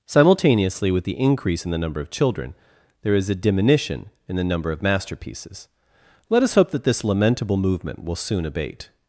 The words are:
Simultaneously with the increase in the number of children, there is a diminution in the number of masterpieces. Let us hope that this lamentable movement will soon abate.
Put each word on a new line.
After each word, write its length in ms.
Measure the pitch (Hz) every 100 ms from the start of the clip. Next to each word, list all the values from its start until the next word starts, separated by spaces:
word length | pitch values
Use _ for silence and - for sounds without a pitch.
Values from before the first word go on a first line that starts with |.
Simultaneously 840 | - 147 156 190 156 110 95 - 98
with 120 | 92
the 160 | 98 -
increase 460 | 135 135 98 82
in 60 | 87
the 60 | 82
number 220 | 82 76
of 100 | 71
children, 440 | - 135 82 64 - _ _ _ _
there 140 | 107
is 140 | 101 95
a 60 |
diminution 720 | 95 104 98 110 147 - 65 98 _ -
in 80 |
the 80 | 92
number 280 | 90 87 82
of 100 | 78
masterpieces. 880 | 98 98 - 82 - - - - - _ _ _ _ _ _
Let 140 | 233
us 120 | 262
hope 180 | 208 175
that 120 | 135
this 200 | 131 120
lamentable 540 | 110 98 107 123 104 98
movement 460 | 95 92 73 -
will 120 | 82 82
soon 300 | - 101 80
abate. 440 | 73 73 - - _